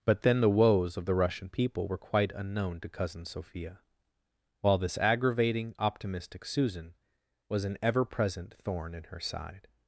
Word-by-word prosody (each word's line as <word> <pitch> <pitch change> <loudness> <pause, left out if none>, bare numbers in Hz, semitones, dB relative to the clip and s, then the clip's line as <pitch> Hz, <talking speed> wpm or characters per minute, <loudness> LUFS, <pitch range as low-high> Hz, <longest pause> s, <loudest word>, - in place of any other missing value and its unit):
But 110 -1 +4
then 125 0 +5
the 110 - +7
woes 100 -4 +5
of 85 - -5
the 95 0 +1
Russian 95 +1 0
people 125 +3 -2
were 95 -1 -4
quite 100 0 +1
unknown 100 -4 -5
to - - -10
Cousin 85 +1 -6
Sophia, 90 +1 -10 0.8
while 100 -1 +5
this 90 -1 -3
aggravating, 115 0 +2
optimistic 95 -3 -4
Susan 90 - -2 0.5
was 100 -1 -2
an 100 0 -4
ever 115 +3 +3
present 100 -7 -3
thorn 85 -4 -6
in 85 -1 -12
her - - -13
side. 95 +1 -8
100 Hz, 165 wpm, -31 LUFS, 90-115 Hz, 0.8 s, the